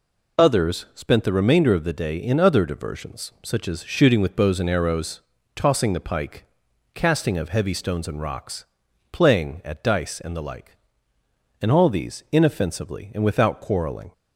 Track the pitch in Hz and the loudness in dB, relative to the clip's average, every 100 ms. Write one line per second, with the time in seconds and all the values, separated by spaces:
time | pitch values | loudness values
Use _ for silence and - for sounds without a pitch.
0 | _ _ _ - 165 110 82 87 - - | _ _ _ 4 4 4 0 -2 -12 -20
1 | - 117 107 92 101 170 143 90 82 78 | 0 0 2 2 4 4 4 2 0 -4
2 | 80 82 113 139 185 127 78 71 57 - | -6 -4 -2 2 4 4 0 -4 -8 -10
3 | - - - _ - 113 - 82 - - | -14 -14 -16 _ -6 -6 -4 -8 -8 4
4 | 139 117 95 - 101 92 87 87 85 82 | 4 6 2 2 2 2 0 0 0 -2
5 | 80 - _ _ _ - 147 135 113 85 | -6 -12 _ _ _ -2 0 0 -2 -2
6 | - 82 71 - _ _ _ _ _ - | -4 -6 -6 -12 _ _ _ _ _ -2
7 | 170 151 - 87 80 110 98 87 - 87 | 0 0 -2 -4 -2 -4 -2 -4 -6 -6
8 | 80 76 76 65 - - _ _ _ _ | -6 -8 -8 -10 -12 -18 _ _ _ _
9 | _ - 165 101 73 80 - 78 120 101 | _ 2 4 4 0 -10 -12 -6 -2 -2
10 | 73 - 82 82 73 62 _ _ _ _ | -4 -12 -10 -8 -10 -12 _ _ _ _
11 | _ _ _ _ _ _ 104 151 180 95 | _ _ _ _ _ _ 2 4 4 0
12 | 58 - _ 156 160 - 87 - 82 62 | -6 -12 _ 2 2 2 -6 -4 -12 -12
13 | 98 110 107 110 107 - - 95 78 55 | -10 -2 0 2 0 0 -4 -2 -2 -8
14 | 53 _ _ | -14 _ _